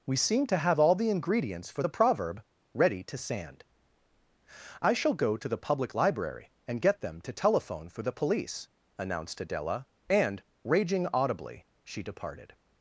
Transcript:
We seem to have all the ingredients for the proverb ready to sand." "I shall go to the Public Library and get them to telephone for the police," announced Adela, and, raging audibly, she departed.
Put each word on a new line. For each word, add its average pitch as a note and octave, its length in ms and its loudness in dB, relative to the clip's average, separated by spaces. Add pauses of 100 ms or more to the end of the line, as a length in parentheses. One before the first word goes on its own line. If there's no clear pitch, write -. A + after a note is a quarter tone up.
We C3 80 2
seem B3 320 2
to F#3+ 100 2
have D#3+ 220 4
all D#3+ 160 8
the A3 160 0
ingredients D#3+ 580 0
for - 140 -4
the D#3+ 80 0
proverb G#2+ 560 2 (280)
ready A2+ 300 2
to - 140 -10
sand." F2 480 -8 (1160)
"I G3+ 120 4
shall C#4+ 200 2
go A#2 240 2
to A#2 120 -6
the A2 80 0
Public C3+ 400 -2
Library G2+ 560 0 (160)
and A#2+ 160 -4
get G3 180 4
them E2 200 -8
to A#2+ 120 -10
telephone G2+ 560 0
for A2 140 -10
the A#2+ 80 -2
police," - 580 -4 (300)
announced F#2 420 -6
Adela, F2 460 -4 (200)
and, C3+ 360 0 (200)
raging F3+ 440 0
audibly, G2 580 -2 (180)
she - 200 -10
departed. D2 500 -10 (280)